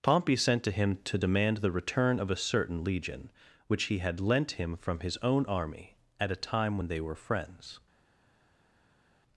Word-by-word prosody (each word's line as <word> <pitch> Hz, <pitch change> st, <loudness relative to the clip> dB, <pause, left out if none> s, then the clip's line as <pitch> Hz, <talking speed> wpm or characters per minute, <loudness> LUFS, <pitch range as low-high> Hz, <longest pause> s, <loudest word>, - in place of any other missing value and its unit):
Pompey 175 Hz, -6 st, +5 dB
sent 120 Hz, -1 st, +3 dB
to 105 Hz, -, +1 dB
him 100 Hz, -1 st, +1 dB
to 105 Hz, -, -1 dB
demand 100 Hz, +3 st, +3 dB
the 105 Hz, -3 st, +1 dB
return 125 Hz, +7 st, +1 dB
of 100 Hz, -1 st, -3 dB
a 95 Hz, -, +1 dB
certain 85 Hz, -2 st, 0 dB
legion 90 Hz, -5 st, -4 dB, 0.3 s
which -, -, +1 dB
he 105 Hz, -, +1 dB
had 90 Hz, 0 st, -3 dB
lent 130 Hz, +9 st, +3 dB
him 85 Hz, -1 st, -5 dB
from 90 Hz, -3 st, -4 dB
his 90 Hz, -3 st, -3 dB
own 135 Hz, +3 st, +3 dB
army 85 Hz, -6 st, -5 dB, 0.2 s
at -, -, +1 dB
a -, -, -2 dB
time 110 Hz, -3 st, -1 dB
when 90 Hz, -3 st, -4 dB
they 80 Hz, -2 st, -3 dB
were 80 Hz, 0 st, -5 dB
friends. 80 Hz, -, -6 dB
100 Hz, 180 wpm, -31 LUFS, 90-115 Hz, 0.3 s, Pompey